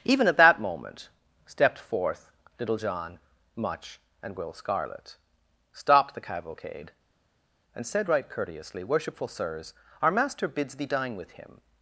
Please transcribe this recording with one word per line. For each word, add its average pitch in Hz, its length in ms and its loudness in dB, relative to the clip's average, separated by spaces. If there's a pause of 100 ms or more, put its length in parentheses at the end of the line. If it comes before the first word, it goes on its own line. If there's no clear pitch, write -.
Even 262 220 6
at 156 100 4
that 165 220 10
moment, 80 500 -8 (360)
stepped - 320 4
forth - 540 -4 (260)
Little 113 200 -2
John, 90 420 -6 (360)
Much, 98 460 -8 (220)
and 98 120 -10
Will 82 160 -8
Scarlet, - 680 -6 (560)
stopped 143 420 4
the - 120 -12
cavalcade, 80 640 -10 (840)
and 120 100 -8
said 202 240 -2
right 151 220 2
courteously:' 87 600 -8
Worshipful 143 380 -2
sirs, 80 480 -8 (260)
our 160 120 4
master 233 340 0
bids 139 300 -4
thee 143 100 -6
dine 131 300 -2
with 85 160 -10
him." - 300 -20 (180)